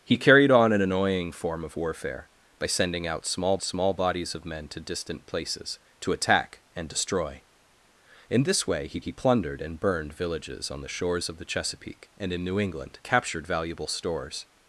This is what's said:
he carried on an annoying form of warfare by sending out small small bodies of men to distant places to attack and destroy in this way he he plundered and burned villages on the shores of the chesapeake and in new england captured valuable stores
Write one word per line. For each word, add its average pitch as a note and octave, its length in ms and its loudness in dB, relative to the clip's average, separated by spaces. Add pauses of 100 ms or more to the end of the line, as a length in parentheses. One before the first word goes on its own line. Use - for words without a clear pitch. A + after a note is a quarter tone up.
he B2 140 4
carried C#3 340 10
on A2+ 220 8
an G2+ 80 4
annoying F#2 500 2
form E2 320 -4
of D#2 120 -10
warfare D#2 540 -6 (300)
by D#2 60 -2
sending F2 400 0
out E2 200 -4
small F#2 360 0
small F#2 320 0
bodies F2+ 420 -2
of D#2+ 100 -10
men D#2 240 -10
to - 120 -12
distant - 460 -10
places - 520 -8 (220)
to F#2 120 -2
attack - 480 2 (140)
and E2 140 -6
destroy D2 540 -4 (840)
in A#2+ 140 2
this F#3 240 0
way D2+ 220 -2
he F2 120 -6
he F2 120 -8
plundered E2+ 500 0
and D#2+ 180 -8
burned E2 340 0
villages E2 580 -6
on C#2 100 -8
the C#2 60 -10
shores F2 400 -2
of D#2+ 100 -10
the E2+ 80 -12
chesapeake - 720 -8
and F#2+ 140 -4
in F2 120 -4
new F#2 160 0
england F2+ 460 -4
captured E2+ 420 0
valuable E2 420 -2
stores D#2+ 580 -6 (220)